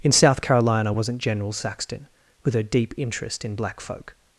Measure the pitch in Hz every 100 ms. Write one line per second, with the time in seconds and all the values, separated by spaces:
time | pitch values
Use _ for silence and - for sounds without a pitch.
0 | 151 - 151 135 - 123 117 110 107 107
1 | 113 120 120 104 101 107 107 - - -
2 | - _ _ _ 147 113 107 127 113 -
3 | 127 - 110 - 113 104 104 - - -
4 | - _ _